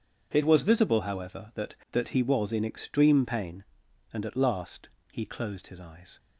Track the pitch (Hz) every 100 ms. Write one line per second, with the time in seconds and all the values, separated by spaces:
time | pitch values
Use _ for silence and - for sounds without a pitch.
0 | _ _ _ 147 147 156 139 226 185 110
1 | 98 95 92 - 104 - 107 - _ 120
2 | 120 131 120 131 101 110 110 - - -
3 | 151 143 123 120 90 90 - _ _ _
4 | _ 110 107 - 131 98 87 - - _
5 | _ - 107 - 113 98 - 90 87 82
6 | 87 - _